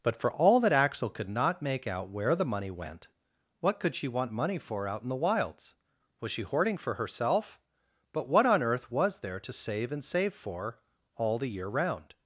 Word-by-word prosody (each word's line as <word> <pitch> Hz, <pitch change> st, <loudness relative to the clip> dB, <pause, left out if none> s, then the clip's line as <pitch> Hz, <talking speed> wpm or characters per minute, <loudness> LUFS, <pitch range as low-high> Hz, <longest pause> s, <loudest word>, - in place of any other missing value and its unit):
But 120 Hz, -1 st, +1 dB
for 115 Hz, -, 0 dB
all 195 Hz, -, +7 dB
that 225 Hz, -9 st, +5 dB
Axel 135 Hz, -3 st, +4 dB
could 95 Hz, -, -8 dB
not 125 Hz, -, +1 dB
make 135 Hz, -2 st, -3 dB
out 95 Hz, -2 st, -4 dB
where 105 Hz, +11 st, +1 dB
the 190 Hz, -, +1 dB
money 100 Hz, -, -4 dB
went 85 Hz, -3 st, -11 dB, 0.5 s
what 200 Hz, +4 st, +2 dB
could 175 Hz, -4 st, 0 dB
she 140 Hz, -, -3 dB
want 125 Hz, -1 st, -2 dB
money 120 Hz, -, -1 dB
for 100 Hz, -9 st, -5 dB
out 105 Hz, +2 st, -5 dB
in 125 Hz, -, -6 dB
the 130 Hz, -, -1 dB
wilds? 130 Hz, -, -1 dB, 0.4 s
Was -, -, -5 dB
she -, -, -2 dB
hoarding -, -, +1 dB
for -, -, -4 dB
herself? -, -, -1 dB, 0.5 s
But -, -, -4 dB
what -, -, +6 dB
on -, -, +6 dB
earth 120 Hz, +1 st, -1 dB
was 195 Hz, +10 st, +1 dB
there 95 Hz, -1 st, -7 dB
to -, -, -10 dB
save 110 Hz, +4 st, -2 dB
and 145 Hz, -1 st, -5 dB
save 185 Hz, +7 st, 0 dB
for, -, -, -8 dB, 0.4 s
all 110 Hz, 0 st, 0 dB
the 135 Hz, -, -3 dB
year 95 Hz, -5 st, -6 dB
round? 100 Hz, -, -2 dB
120 Hz, 210 wpm, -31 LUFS, 105-150 Hz, 0.5 s, all